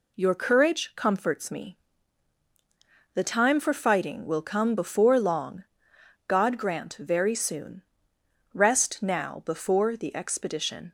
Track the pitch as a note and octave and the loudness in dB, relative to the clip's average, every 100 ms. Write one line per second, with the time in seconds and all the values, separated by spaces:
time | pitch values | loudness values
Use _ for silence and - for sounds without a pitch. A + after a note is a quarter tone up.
0 | _ - F#3 F3+ - B3 D4+ E4 - - | _ 0 0 0 4 6 6 2 -6 -2
1 | A3 G3 F3 C#3+ - C#3+ G3 - _ _ | 0 0 -2 -4 -6 -10 -12 -18 _ _
2 | _ _ _ _ _ _ _ _ _ _ | _ _ _ _ _ _ _ _ _ _
3 | _ - F3+ A3+ B3 D4 - C#4+ B3 G3+ | _ -4 -2 2 4 4 0 0 2 2
4 | D#3+ - - D#3 - G#3 A3+ G#3+ F3 - | 0 -8 -4 -4 -2 -2 0 0 -2 4
5 | A3+ C4 G3 D#3+ C3+ F#3 - _ _ _ | 6 6 2 -2 -4 -12 -20 _ _ _
6 | - _ - F#3+ A3+ A#3+ G3+ E3 D#3+ - | -20 _ -2 2 2 0 -4 -4 -10 -14
7 | C#3+ F3 G3 A3+ - D3+ - F#3 _ _ | -2 0 2 0 -4 -6 -10 -18 _ _
8 | _ _ _ _ _ G3 G3+ B3+ - - | _ _ _ _ _ 2 4 4 -2 -4
9 | F#3+ E3+ C#3+ D3+ - E3 - F#3+ G#3+ A3+ | -2 -2 -4 -8 -6 -6 0 2 2 -2
10 | D#3 - - - F3+ D#3 - - F3 | -8 -8 -6 -6 -6 -4 -6 -8 -16